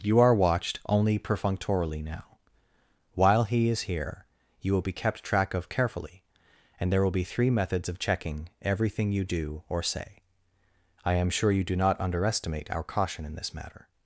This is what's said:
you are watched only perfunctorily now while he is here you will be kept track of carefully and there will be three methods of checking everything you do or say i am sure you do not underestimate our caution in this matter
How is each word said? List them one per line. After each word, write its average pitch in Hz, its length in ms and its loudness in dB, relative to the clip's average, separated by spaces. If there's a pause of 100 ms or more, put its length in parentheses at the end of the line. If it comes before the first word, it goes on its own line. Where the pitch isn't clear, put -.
you 107 140 4
are 123 160 8
watched 87 460 2 (100)
only 107 300 4
perfunctorily 95 800 -2
now 80 220 -8 (880)
while 101 300 6
he 117 260 2
is 113 120 -2
here - 440 -6 (340)
you 95 140 0
will 95 80 2
be 90 120 -4
kept - 300 -4
track 98 320 0
of 87 140 -4
carefully 95 540 -4 (560)
and 92 140 0
there 95 100 4
will 95 80 2
be 90 120 0
three 120 260 0
methods 95 400 0
of 87 100 -8
checking 80 500 -4 (120)
everything 104 500 0
you 98 120 0
do 78 460 -4
or 87 120 -2
say - 380 -6 (840)
i 90 120 2
am 90 160 2
sure 104 200 2
you 98 120 2
do 90 120 -2
not 95 240 2
underestimate 90 680 -2
our 82 140 -4
caution 90 420 -4
in 76 100 -8
this - 200 -10
matter - 320 -14 (180)